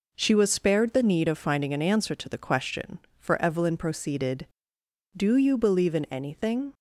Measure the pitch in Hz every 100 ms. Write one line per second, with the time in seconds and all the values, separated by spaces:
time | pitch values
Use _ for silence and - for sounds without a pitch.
0 | _ - - 214 202 - 202 202 233 262
1 | 233 175 160 156 160 147 139 143 165 214
2 | - 151 - - - 127 - - - -
3 | _ _ - 165 170 165 170 165 165 156
4 | - 139 170 - - _ _ _ _ _
5 | _ 185 202 254 277 262 220 185 180 156
6 | 151 131 143 156 214 240 277 -